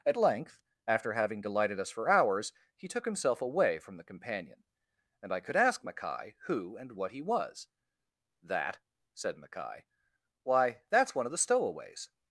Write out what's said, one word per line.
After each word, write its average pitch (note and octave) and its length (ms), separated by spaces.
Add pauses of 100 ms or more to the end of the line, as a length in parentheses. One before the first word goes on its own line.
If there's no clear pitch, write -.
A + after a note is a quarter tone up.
At C#4+ 100
length, D#3+ 480 (240)
after A2 260
having G#2+ 280
delighted G#2 380
us F#2+ 100
for A2+ 200
hours, A2+ 440 (220)
he - 120
took A#3+ 180
himself E3+ 360
away B2 380
from F#2 180
the E2+ 60
companion; F#2 600 (600)
and F#2+ 100
I F#2 60
could C3+ 160
ask A#3 280
Mackay E2+ 600
who G#2+ 340
and B2+ 140
what F#2+ 200
he C3 100
was. - 460 (760)
'That?' E2+ 360 (340)
said - 240
Mackay. C#2+ 480 (580)
'Why, B2+ 460
that's B3 260
one B2 100
of B2 60
the E3 60
stowaways. A#2+ 760 (200)